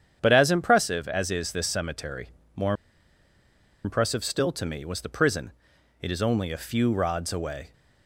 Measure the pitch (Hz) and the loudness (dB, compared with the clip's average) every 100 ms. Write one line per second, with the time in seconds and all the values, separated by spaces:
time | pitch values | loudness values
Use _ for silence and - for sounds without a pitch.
0 | _ _ 117 123 143 175 170 233 - 85 | _ _ 6 6 6 2 4 4 4 -4
1 | - 92 92 90 82 90 85 95 82 76 | -2 -4 -2 -2 -2 -4 -2 -2 -4 -6
2 | 76 67 62 - _ - 98 101 _ _ | -8 -10 -12 -20 _ -4 -2 -2 _ _
3 | _ _ _ _ _ _ _ _ 101 117 | _ _ _ _ _ _ _ _ -4 0
4 | 113 120 - - 139 - 85 73 76 90 | 0 0 -2 0 0 0 -4 -4 -6 -8
5 | - - 156 92 62 - _ _ _ _ | -8 2 2 2 -8 -18 _ _ _ _
6 | 87 87 113 113 90 78 - 117 120 101 | -6 -2 0 0 0 -6 -4 0 2 2
7 | 87 85 87 90 80 71 - _ _ _ | 0 -2 -4 -4 -6 -8 -14 _ _ _